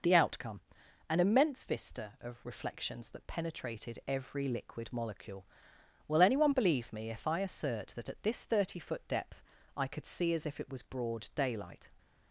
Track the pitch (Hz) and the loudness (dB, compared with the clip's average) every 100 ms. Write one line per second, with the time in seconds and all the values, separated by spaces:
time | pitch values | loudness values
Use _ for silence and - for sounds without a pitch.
0 | 170 180 131 - 117 104 _ - - _ | 8 6 6 0 -8 -10 _ -20 -20 _
1 | _ 170 190 233 302 254 - 123 - - | _ 4 6 6 6 2 -2 0 -2 -4
2 | 107 - 120 120 120 - 127 - - 120 | -10 -10 -12 -10 -12 -6 -6 -4 -6 -6
3 | - - - - 165 - 123 113 - 113 | -8 -10 -8 -4 -4 -6 -8 -6 -8 -8
4 | - 135 131 143 139 117 - - 113 120 | -4 -4 -4 -4 -2 -2 -4 -10 -6 -4
5 | 113 - - 98 - - - - - _ | -4 -6 -10 -12 -14 -20 -20 -20 -20 _
6 | - 156 185 269 196 185 202 135 113 107 | 0 6 6 6 4 4 4 2 -2 -8
7 | 110 110 156 170 196 - 147 113 - - | -6 -4 -2 -2 -2 0 0 -2 -4 -8
8 | - - 202 247 - 214 190 175 - 156 | -8 -4 -2 -2 2 2 2 -2 -6 -6
9 | - 113 - - - - - - 139 - | -2 -4 -4 -18 -20 -20 -14 -4 -4 -4
10 | - - 170 165 151 - - 131 - 131 | -4 0 0 0 -2 -6 -8 -8 -6 -4
11 | 117 113 - - 135 110 90 98 - - | -2 -2 -4 -2 0 -2 -6 -12 -18 -20
12 | _ _ _ | _ _ _